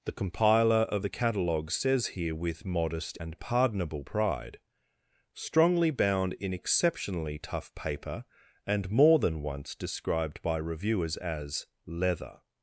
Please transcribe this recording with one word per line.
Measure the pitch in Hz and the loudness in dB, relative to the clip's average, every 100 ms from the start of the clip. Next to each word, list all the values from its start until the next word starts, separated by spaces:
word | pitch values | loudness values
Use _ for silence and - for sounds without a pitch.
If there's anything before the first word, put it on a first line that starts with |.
The | - | -8
compiler | - 95 - 110 110 113 110 - | -4 -4 2 6 6 6 4 2
of | 104 | 0
the | 98 | -2
catalogue | - 120 104 87 80 80 | 0 0 2 2 0 -2
says | - 131 135 - | -2 0 0 -2
here | 95 82 | -4 -4
with | 80 85 80 | -2 -2 -2
modest | 92 87 82 82 - - | -2 0 0 -2 -6 -8
and | 85 82 | -8 -8
pardonable | - 120 127 101 85 76 | -2 2 2 0 -2 -4
pride | 69 107 107 65 57 - _ _ _ _ _ _ _ | -4 0 0 0 -6 -14 _ _ _ _ _ _ _
"strongly | - - 160 170 175 170 | -14 0 4 4 4 2
bound | 131 101 95 92 | 2 2 4 0
in | - 98 | -2 -4
exceptionally | 92 - - 170 - - 90 78 76 | -4 -2 0 0 0 -6 -4 -4 -6
tough | - 82 - | -6 -6 -6
paper | - 80 73 76 85 - _ _ _ - | -6 -4 -4 -6 -8 -10 _ _ _ -4
and | 104 90 | -2 0
more | 110 151 156 | 6 6 6
than | 98 78 | 4 0
once | 71 69 69 - | -4 -6 -8 -8
described | 87 - - 82 80 - | -8 -6 -2 0 -2 -2
by | 85 80 | -2 -2
reviewers | 80 80 104 107 82 - | -2 -2 0 0 0 -4
as | 87 78 73 - - _ - | -4 -4 -6 -8 -10 _ -10
leather. | 85 90 82 64 50 _ _ | -2 0 0 -6 -14 _ _